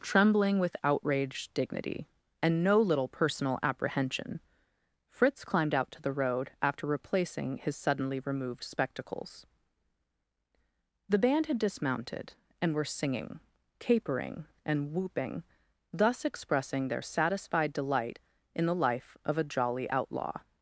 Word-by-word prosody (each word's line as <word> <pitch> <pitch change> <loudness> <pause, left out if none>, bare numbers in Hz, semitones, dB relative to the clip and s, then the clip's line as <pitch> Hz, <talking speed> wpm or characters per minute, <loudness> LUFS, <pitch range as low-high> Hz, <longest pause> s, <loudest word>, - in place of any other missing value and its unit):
Trembling 200 0 +6
with 180 -2 +1
outraged 140 -1 +1
dignity - - -3 0.3
and 165 +1 +3
no 205 +3 +7
little 155 - +3
personal 135 -4 0
apprehension, 135 -1 -1 0.7
Fritz 265 +2 +2
climbed 155 -6 +2
out 130 -2 +1
to - - -16
the 140 - -1
road 130 -1 -1
after 140 +1 0
replacing 150 -2 -1
his 150 -1 -4
suddenly 135 -2 0
removed 130 -2 -4
spectacles. - - -5 1.6
The 205 +1 +4
band 285 +8 +4
had 295 -6 -1
dismounted 140 - -2 0.3
and 170 -2 +2
were 150 0 0
singing, 140 -2 -3 0.4
capering, 170 - 0 0.2
and 145 -1 0
whooping, 185 +3 -3 0.5
thus 230 +7 +3
expressing 135 - -1
their - - -2
satisfied 165 -2 +1
delight 135 -5 -1 0.3
in 165 - +1
the 170 +1 +2
life 130 -7 0
of 150 - 0
a 160 - +2
jolly 125 -3 -1
outlaw. - - -1
150 Hz, 125 wpm, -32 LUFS, 135-185 Hz, 1.6 s, no